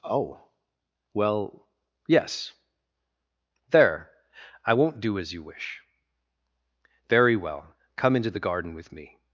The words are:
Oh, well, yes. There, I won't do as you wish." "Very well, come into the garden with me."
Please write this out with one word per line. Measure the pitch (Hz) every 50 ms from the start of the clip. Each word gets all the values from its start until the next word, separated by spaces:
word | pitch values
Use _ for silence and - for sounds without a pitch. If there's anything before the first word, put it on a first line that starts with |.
| -
Oh, | - 110 139 107 69 67 - - _ _ _ _ _ _ _ _ _ _ _ _ _ _
well, | 101 104 104 107 107 101 - - - _ _ _ _ _ _ _ _ _
yes. | - 160 156 - - - - - - - _ _ _ _ _ _ _ _ _ _ _ _ _ _ _ _ _ _ _ _ _ _ _
There, | - 160 139 92 78 78 - - _ _ _ _ _ - - - - - _
I | 117 113
won't | 123 147 160 143 113
do | 104 113 101
as | 98 85 78
you | 87 85
wish." | 78 78 - - - - - - _ _ _ _ _ _ _ _ _ _ _ _ _ _ _ _ _ _ _ _ _ _ _ _ _
"Very | - 117 117 123 120 117
well, | 104 85 80 76 71 - - _ _ _ _ _
come | - - 131 131
into | 123 113 113
the | 95
garden | 104 - 95 87 90 85 85 82
with | 80 82 -
me." | 82 78 73 - _ _ _ _